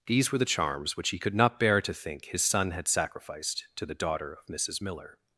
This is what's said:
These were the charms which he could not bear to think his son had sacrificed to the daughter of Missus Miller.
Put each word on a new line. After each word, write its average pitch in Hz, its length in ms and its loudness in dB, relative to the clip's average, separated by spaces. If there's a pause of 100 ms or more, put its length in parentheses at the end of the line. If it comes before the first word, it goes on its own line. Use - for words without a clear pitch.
These 127 240 4
were 131 80 0
the 123 60 4
charms 73 520 -2
which 87 120 -4
he 98 100 -6
could 101 160 -2
not 117 240 6
bear 104 220 6
to 95 120 -6
think 76 320 -10
his - 160 -4
son 95 300 2
had 82 160 -4
sacrificed - 880 -2
to - 100 -6
the 76 100 -8
daughter 78 380 -2
of - 160 -18
Missus - 320 -4
Miller. 95 400 -8 (180)